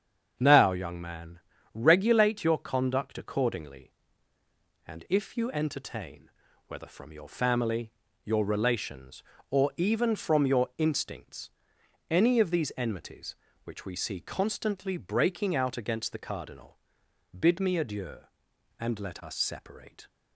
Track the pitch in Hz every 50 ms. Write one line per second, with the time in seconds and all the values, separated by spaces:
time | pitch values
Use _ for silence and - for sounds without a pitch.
0 | _ _ _ _ _ _ _ _ 127 139 147 135 110 95 92 90 90 87 87 87
1 | 85 85 85 82 85 82 87 - _ _ _ _ _ _ _ 113 117 147 170 196
2 | 190 233 233 220 208 214 220 - - 165 165 143 _ - - 127 131 131 123 131
3 | 139 - - - - - - 143 131 117 101 87 78 71 67 67 67 - _ _
4 | _ _ _ _ _ _ _ _ _ _ _ _ _ _ _ _ _ - 82 82
5 | - - 180 208 - - - 240 226 247 - 151 151 147 - 135 - - - 113
6 | 90 73 71 - 69 - _ _ _ _ _ _ _ _ 76 71 - - - -
7 | - 78 78 76 73 - - - 123 123 123 120 120 113 113 117 117 110 _ _
8 | _ _ _ _ _ 104 110 110 104 98 104 104 113 123 123 - - - 71 65
9 | 67 65 - - _ - - - - _ - 139 135 143 - - 175 208 226 214
10 | 240 233 220 180 - - 160 147 143 131 135 127 127 - _ - 156 156 143 -
11 | - - 76 65 64 _ - - - - _ _ _ _ _ _ _ _ _ _
12 | _ _ 160 175 214 247 254 233 208 170 165 175 151 - - - 123 117 101 85
13 | - - - - 85 - - _ _ _ _ _ _ - 82 - - 98 90 -
14 | - - 104 85 - - - - 196 220 - - - 214 202 - - 190 190 160
15 | 101 - 107 117 139 196 180 - 208 196 170 135 127 127 - 123 104 117 113 110
16 | - - - - - - 104 92 78 73 73 67 60 69 _ _ _ _ _ _
17 | _ _ _ _ _ _ - 92 156 170 170 180 190 185 185 170 147 107 107 101
18 | 92 76 67 58 - _ _ _ _ _ _ _ _ _ _ _ 113 117 117 101
19 | 101 92 82 - - 78 - - - - 76 - _ - 69 67 69 - _ -
20 | - _ _ _ _ _ _